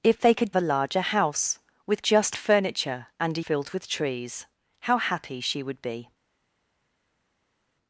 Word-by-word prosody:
If 225 +1 +5
they 235 -1 +7
could 235 -2 -1
a 185 - +5
larger 145 +3 +1
house, 185 -6 +2 0.3
with 210 0 -1
just 215 -1 +4
furniture 165 - +1
and 165 -1 -1
a - - -1
filled 155 -4 -3
with 190 -1 -6
trees, 125 -5 -4 0.4
how 245 +1 +3
happy 165 - -3
she 140 +3 -2
would 135 0 -9
be. 120 0 -8
160 Hz, 145 wpm, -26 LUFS, 135-205 Hz, 0.4 s, they